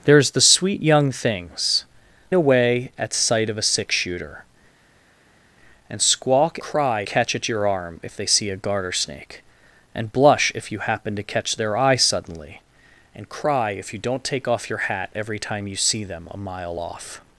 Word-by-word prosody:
There's 145 -2 +6
the 130 - -1
Sweet 185 +9 +7
Young 150 -3 +4
Things, 105 -9 -1 0.5
away 125 -6 +3
at 110 - -5
sight 110 -2 +2
of 110 - -5
a 110 - -7
six - - +1
shooter, 90 -1 -4 1.5
and - - -11
squawk 135 +6 +3
cry 135 -9 -2
catch 120 +4 -1
at - - -5
your 105 -4 -2
arm 90 -4 -5
if - - -14
they - - -8
see 110 - +4
a 95 - -6
garter 95 -2 -5
snake, - - -5 0.5
and 110 -2 -8
blush 140 +3 +5
if - - -10
you - - -6
happen 110 - -5
to 105 - -6
catch 115 +3 -3
their 105 -2 -3
eye 135 +2 +3
suddenly, 80 -9 -1 0.5
and - - -17
cry 135 -9 -2
if 95 - -11
you 110 - -11
don't 125 +4 -5
take 135 -3 -4
off 120 -3 -2
your - - -4
hat - - -5
every 110 0 -7
time 105 -1 -7
you 95 - -11
see 105 +2 +1
them 95 -4 -12
a - - -15
mile 90 -3 -10
off." 85 0 -11
110 Hz, 180 wpm, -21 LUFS, 100-130 Hz, 1.5 s, Sweet